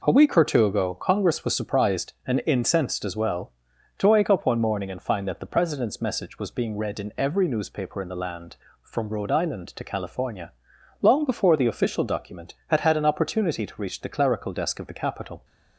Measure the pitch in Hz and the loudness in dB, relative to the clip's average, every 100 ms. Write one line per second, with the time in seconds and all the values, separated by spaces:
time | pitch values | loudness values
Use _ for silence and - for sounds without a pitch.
0 | - 214 302 - 151 127 107 101 92 90 | 6 6 6 6 6 4 4 4 0 -2
1 | - 202 185 - 160 - 113 135 110 92 | 0 2 2 0 -4 -4 0 2 2 0
2 | - _ - 127 - 131 117 165 135 - | -4 _ -4 -2 0 0 2 0 0 -4
3 | 104 98 110 87 98 _ _ _ _ _ | -6 -2 -2 -2 -6 _ _ _ _ _
4 | 196 220 208 196 - 117 113 104 98 92 | 4 4 4 2 2 2 0 0 -4 -6
5 | - 104 98 87 - - 170 147 113 - | -2 -2 -2 -6 -2 -2 -2 -2 -4 -2
6 | 110 - 92 - 101 - 117 104 107 101 | -4 -4 -10 -8 -6 -4 -4 -4 -4 -6
7 | 101 - 139 180 180 113 98 - 92 101 | -8 -4 -2 0 0 -2 -4 -8 -8 -6
8 | 90 90 90 87 87 - _ _ _ - | -6 -4 -6 -8 -14 -18 _ _ _ -6
9 | 107 107 104 143 175 107 87 - - 101 | -4 -4 -2 -2 -2 -6 -10 -12 -6 -6
10 | 92 - 127 101 82 _ _ _ _ _ | -6 -6 -6 -6 -12 _ _ _ _ _
11 | 202 285 294 - 185 151 120 - - - | 4 4 2 2 4 6 2 2 -2 -2
12 | 117 87 - 90 82 - _ 156 160 156 | -2 -2 -4 -14 -14 -18 _ 0 2 2
13 | 151 151 156 220 190 135 104 - 101 - | 0 0 -2 0 -2 -2 -6 -4 -6 -6
14 | - - 139 110 - 92 85 - - 87 | -8 0 0 0 -2 -4 -4 -6 -10 -6
15 | 143 - - 87 _ _ _ | -6 -6 -12 -12 _ _ _